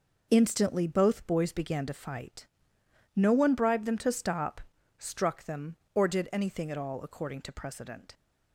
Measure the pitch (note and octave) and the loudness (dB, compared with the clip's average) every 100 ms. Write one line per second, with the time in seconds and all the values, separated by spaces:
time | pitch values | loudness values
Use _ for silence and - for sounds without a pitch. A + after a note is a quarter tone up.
0 | _ _ _ A3+ A3+ - G3+ F3+ E3+ F#3+ | _ _ _ 6 6 2 0 0 0 4
1 | G3 - - E3 E3+ - D3+ D#3 C#3+ C#3+ | 4 2 0 0 0 -4 -4 -4 -4 -8
2 | - B2+ - - - _ _ _ _ _ | -10 -12 -12 -18 -20 _ _ _ _ _
3 | _ - G3+ B3 C#4+ B3+ A3+ A3+ A3 A3+ | _ 2 4 6 4 4 2 2 -2 -2
4 | B3 A#3+ - E3+ D3+ - - _ _ _ | -2 -2 -4 -2 -6 -8 -20 _ _ _
5 | - - F3+ - - D3 D3 E3 _ G#3 | -14 -2 -2 -2 -12 -10 -10 -14 _ 0
6 | G3 F#3 F3+ G3+ G3 - D#3 C#3+ C#3 C3+ | 2 0 -2 -4 -4 -6 -6 -6 -6 -8
7 | C#3+ - D3 C3+ - - C#3 - A#2+ A2 | -10 -8 -8 -8 -12 -12 -12 -12 -14 -16
8 | - - _ _ _ | -18 -20 _ _ _